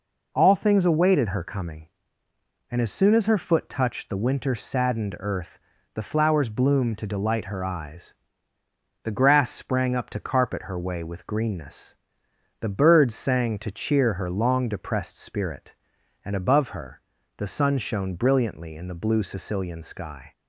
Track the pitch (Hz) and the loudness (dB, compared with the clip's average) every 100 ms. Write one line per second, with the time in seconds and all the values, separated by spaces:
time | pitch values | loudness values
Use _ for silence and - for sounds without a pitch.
0 | _ _ _ 135 170 196 214 202 175 156 | _ _ _ 4 4 4 4 4 4 4
1 | 180 175 107 92 - 101 87 78 78 _ | 4 4 2 -2 -4 -6 -6 -8 -16 _
2 | _ _ _ _ _ _ _ 120 113 - | _ _ _ _ _ _ _ -2 -2 2
3 | 196 220 214 214 - 170 _ - 127 - | 4 4 4 0 2 0 _ -2 -2 -2
4 | - 98 120 135 139 120 - 131 127 113 | -6 -2 0 0 -2 -4 -2 0 0 0
5 | 104 - 101 95 85 - _ _ _ - | -4 -4 -4 -4 -6 -16 _ _ _ -10
6 | - 151 156 151 123 107 131 139 120 110 | -4 0 2 2 0 0 2 2 0 -2
7 | 98 98 107 113 92 98 92 87 76 82 | -4 -2 0 -2 -4 -4 -4 -4 -8 -14
8 | - _ _ _ _ _ _ _ _ _ | -18 _ _ _ _ _ _ _ _ _
9 | 113 104 135 147 127 - - 127 127 123 | -8 2 4 6 4 -4 -2 0 2 -2
10 | - - - 131 123 90 - 90 90 87 | -4 -8 -2 0 0 -4 -4 -4 -2 -4
11 | 82 85 - 107 113 92 71 - - _ | -4 -8 -6 -2 -2 -4 -8 -12 -14 _
12 | _ _ _ _ _ _ 107 98 151 170 | _ _ _ _ _ _ -6 2 6 6
13 | 127 - - 127 120 107 107 - - 143 | 6 2 2 2 0 -2 -4 -6 0 2
14 | 123 90 90 92 120 127 123 101 - 107 | 2 0 -2 0 2 2 0 -4 -2 -4
15 | - - - 104 92 71 - _ _ _ | -4 -8 -6 -4 -4 -6 -14 _ _ _
16 | _ _ - 98 92 143 139 87 65 69 | _ _ -4 -2 2 2 2 -8 -10 -16
17 | _ _ _ _ 104 - 143 139 - 104 | _ _ _ _ -4 0 0 0 -2 -2
18 | 95 90 127 135 113 - 82 78 90 85 | -2 0 2 2 0 -4 -12 -10 -8 -4
19 | 110 110 104 95 - 101 90 82 - - | 0 0 0 -6 -4 -4 -4 -6 -10 -8
20 | 80 71 69 _ | -10 -10 -16 _